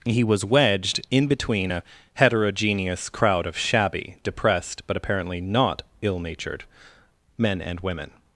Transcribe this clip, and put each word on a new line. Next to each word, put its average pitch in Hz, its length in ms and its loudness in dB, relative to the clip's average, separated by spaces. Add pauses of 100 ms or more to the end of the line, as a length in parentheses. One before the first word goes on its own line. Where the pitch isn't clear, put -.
He 117 180 4
was 107 220 2
wedged 104 640 2
in 135 160 4
between 104 460 -2
a 87 120 -2 (300)
heterogeneous 104 960 2
crowd 95 380 2
of 82 100 -8
shabby, - 640 0
depressed 98 640 -2
but 95 120 -4
apparently 90 440 -4
not 98 420 0 (180)
ill 95 180 -2
natured - 460 -8 (760)
men 101 220 0
and 85 200 -8
women. 85 300 -6 (240)